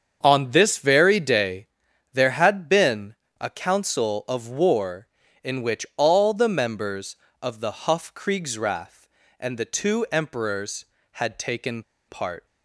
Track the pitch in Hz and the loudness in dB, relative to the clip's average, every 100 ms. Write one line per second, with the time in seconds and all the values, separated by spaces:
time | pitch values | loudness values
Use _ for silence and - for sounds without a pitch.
0 | _ _ 143 139 131 139 208 - 139 139 | _ _ 4 4 4 4 4 2 4 6
1 | 180 208 135 113 98 92 - _ _ _ | 6 2 2 0 0 -4 -14 _ _ _
2 | _ 131 131 127 180 202 151 202 160 107 | _ 0 0 4 4 2 0 2 4 0
3 | 101 _ _ _ 120 - 180 196 196 - | -8 _ _ _ -10 -6 -2 -2 -2 -2
4 | 110 104 - 127 117 131 180 120 95 90 | -2 -2 -4 -6 -6 0 2 2 0 -8
5 | 110 _ _ _ 131 131 117 110 - - | _ _ _ _ -8 -4 -4 -4 -8 2
6 | 151 185 208 208 233 170 117 107 104 98 | 4 4 2 2 0 0 -2 -4 -6 -6
7 | 98 - _ _ 127 110 110 - - 165 | -10 -18 _ _ -10 -6 -8 -4 -2 -2
8 | - - - 196 160 110 107 87 85 _ | -4 -8 -4 -4 -4 -4 -2 -4 -8 _
9 | _ _ _ _ 127 117 113 - 202 220 | _ _ _ _ -8 -6 -6 -4 -2 -2
10 | 233 156 151 123 110 98 101 - - _ | 0 -2 -2 -4 -4 -4 -6 -12 -16 _
11 | _ - 117 101 - 120 131 117 - _ | _ -6 -6 -4 -6 -6 -6 -8 -12 _
12 | _ - 92 85 _ _ | _ -8 -8 -8 _ _